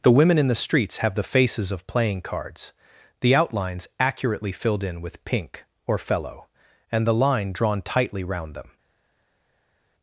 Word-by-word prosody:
The 125 - +8
women 155 +6 +7
in 140 - +3
the 120 - +2
streets 115 -2 +2
have 110 -2 0
the 105 - -1
faces 110 -3 +3
of 95 -2 -6
playing 105 -5 -1
cards; - - -6 0.5
the 125 +2 +5
outlines 95 - 0
accurately 125 -6 0
filled 105 0 -2
in 90 -3 -5
with 85 0 -11
pink - - -4 0.2
or - - 0
fellow, - - -5 0.4
and 110 -1 +1
the 115 - +3
line 120 -5 +1
drawn 105 0 -1
tightly 125 -7 -1
round 90 -5 -7
them. - - -13
110 Hz, 160 wpm, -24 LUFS, 95-125 Hz, 0.5 s, The